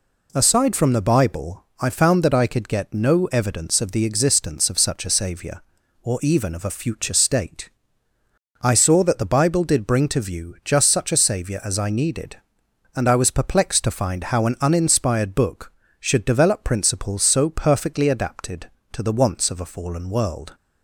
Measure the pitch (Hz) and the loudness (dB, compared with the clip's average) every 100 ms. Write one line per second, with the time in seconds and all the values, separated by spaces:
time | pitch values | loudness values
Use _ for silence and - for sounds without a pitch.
0 | _ _ _ 139 - 233 269 - 147 120 | _ _ _ 0 2 2 2 2 2 2
1 | 98 123 127 78 76 95 _ _ 127 - | 4 4 4 -2 -10 -12 _ _ -6 2
2 | 165 180 160 - 120 127 104 104 95 107 | 4 4 2 2 0 -2 -4 -6 -4 -2
3 | 123 175 180 123 104 87 80 - 107 110 | 2 2 2 0 -2 -6 -4 -4 -2 -2
4 | 110 107 139 - 87 76 - 92 - - | -2 0 2 0 -2 -4 -4 0 -2 -2
5 | - - 95 87 - - _ _ _ _ | -4 -2 -2 -8 -12 -14 _ _ _ _
6 | 117 123 143 165 101 82 98 - 117 110 | -6 -2 2 0 0 -6 -8 -6 -8 -6
7 | - - - 131 90 - - _ _ _ | -4 0 0 0 -4 -12 -20 _ _ _
8 | _ _ _ _ _ _ 123 120 - 165 | _ _ _ _ _ _ 0 4 6 6
9 | 180 - 92 131 170 180 170 143 104 123 | 4 0 2 2 4 2 2 0 2 0
10 | 143 147 98 85 85 - - 143 - - | 2 -2 -4 -8 -10 -14 0 2 4 2
11 | - 160 - 98 90 98 107 98 104 107 | 0 0 0 0 -6 -8 -4 -2 -2 -2
12 | 160 113 82 - _ _ _ _ _ - | -2 -4 -12 -16 _ _ _ _ _ 0
13 | 123 123 127 - - 196 - - 117 - | 4 4 2 0 0 0 2 0 -2 -2
14 | 92 92 - 123 117 123 139 170 165 - | -6 -6 -2 0 0 0 0 2 2 2
15 | 131 117 104 95 101 - - _ _ _ | 2 -2 -2 0 -2 -4 -20 _ _ _
16 | - 131 101 120 170 208 - 113 - 95 | -2 0 0 2 2 2 -2 0 -2 -2
17 | 104 98 - 131 156 - 156 143 160 - | -6 -2 0 2 0 0 0 0 0 -2
18 | 143 120 98 - - 87 - _ _ - | -2 0 -4 -8 -12 -12 -14 _ _ -6
19 | 107 110 123 - - 90 87 - 87 85 | -2 2 2 2 -4 -4 -8 -8 -8 -6
20 | 90 110 104 76 73 - _ _ | -2 -2 -2 -4 -14 -20 _ _